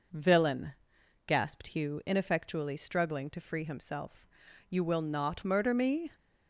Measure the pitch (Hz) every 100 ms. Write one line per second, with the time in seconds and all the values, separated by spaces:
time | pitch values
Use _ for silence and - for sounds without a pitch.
0 | _ 156 151 175 160 127 156 - _ _
1 | _ _ - 143 104 - - 165 147 147
2 | - 196 180 165 - 165 147 139 - 180
3 | 170 147 139 175 - 160 151 139 - 147
4 | 147 - - _ - - _ 180 165 165
5 | 156 147 143 - 190 196 226 240 262 294
6 | 330 - _ _